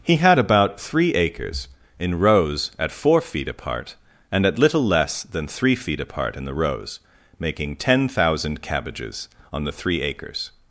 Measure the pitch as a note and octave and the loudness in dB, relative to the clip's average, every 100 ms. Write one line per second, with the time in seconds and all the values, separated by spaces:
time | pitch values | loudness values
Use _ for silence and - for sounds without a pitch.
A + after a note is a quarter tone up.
0 | - E3 F3+ D#3+ G#2 G#2 G2+ - - D#3 | 2 4 6 6 6 6 4 0 -4 0
1 | F3 F2 E2+ - G1+ - - - _ - | 2 2 0 -2 -8 -8 -12 -20 _ -6
2 | F2+ F2 G2+ G#2+ D#2 D2 - - D#2 - | -2 2 6 6 4 -2 -8 -6 -6 0
3 | C#3+ D#3+ - D#2 C2 B1+ C#2 A#1+ - - | 2 2 0 -8 -6 -8 -6 -6 -8 -20
4 | _ _ _ F#2+ F#2+ E2+ D3+ D#3+ A#2 E2 | _ _ _ 2 2 4 4 4 2 2
5 | D2 - - E2+ D2 - C3 B2 - C#2+ | 2 -4 -6 -8 -6 -2 0 0 -2 -6
6 | - - B1 C2+ C2+ C#2 D#2 A#1 G#1 - | -6 -6 -6 -6 -8 -2 -2 -2 -10 -16
7 | _ _ _ _ E2 D2 D2 C#2+ - B2+ | _ _ _ _ -6 -4 -6 -4 2 2
8 | C3+ - E2 D#2 D2+ D2+ - D2 B1 A#1+ | 2 0 0 0 -2 -6 -4 -6 -6 -10
9 | A1+ - - _ _ D2 D2 - F#2 E2 | -10 -12 -16 _ _ -6 -6 -4 -2 -2
10 | C#2+ C#2 - - - _ _ | -2 -6 -12 -10 -12 _ _